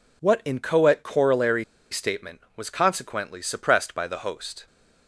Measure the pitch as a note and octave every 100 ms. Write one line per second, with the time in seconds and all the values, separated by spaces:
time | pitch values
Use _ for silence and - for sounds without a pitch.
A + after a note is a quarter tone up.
0 | _ _ F3 - D3 C3 - D#3+ D#3 D3
1 | - D3 C#3 B2+ A#2+ A#2 A2 _ _ -
2 | - G2+ F2 E2 _ - G#2+ - F#3 F3+
3 | - G#2+ G2+ F2+ - - - A#2 - -
4 | F2 F2+ G#2 D#2+ - - - _ _ _